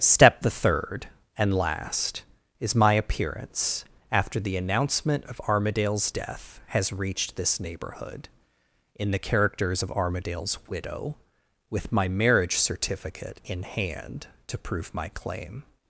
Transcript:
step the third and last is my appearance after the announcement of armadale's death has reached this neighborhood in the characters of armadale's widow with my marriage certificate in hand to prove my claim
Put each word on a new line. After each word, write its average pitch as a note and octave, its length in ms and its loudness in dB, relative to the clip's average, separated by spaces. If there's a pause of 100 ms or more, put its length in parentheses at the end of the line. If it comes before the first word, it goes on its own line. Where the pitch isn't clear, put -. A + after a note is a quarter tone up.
step - 380 8
the A2+ 80 2
third - 600 0 (280)
and G2+ 180 4
last - 680 -2 (360)
is A2 140 -4
my G#2+ 200 8
appearance - 920 -2 (260)
after G#2+ 280 0
the G2+ 180 -2
announcement B2 680 0
of - 160 -12
armadale's G#2 680 0
death - 600 -8
has G2+ 260 0
reached G2 420 -4
this - 240 -2
neighborhood - 720 -10 (640)
in G2+ 160 -2
the G2 80 0
characters G2+ 640 2
of F#2 80 -4
armadale's F2 720 -2 (100)
widow F2+ 480 -6 (540)
with - 220 -2
my G2 160 4
marriage G2 500 4
certificate - 880 -4
in F#2 160 -6
hand F#2+ 640 -6 (220)
to - 100 -6
prove - 360 -6
my D#2+ 140 -4
claim F#2+ 540 -10 (280)